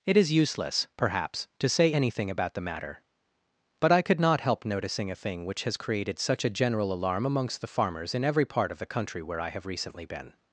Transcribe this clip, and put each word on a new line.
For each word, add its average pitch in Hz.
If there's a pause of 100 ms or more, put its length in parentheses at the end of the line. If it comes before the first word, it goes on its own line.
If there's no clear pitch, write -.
It 190
is 175
useless, 147 (100)
perhaps, 101 (120)
to 135
say 165
anything 120
about 92
the -
matter; 80 (760)
but 165
I 180
could 175
not 165
help -
noticing 101
a 90
thing 87
which 95
has 117
created 101
such -
a 120
general 107
alarm 92
amongst 135
the -
farmers 87
in 123
every 147
part 101
of 85
the 87
country 98
where 82
I 85
have 92
recently 90
been. - (200)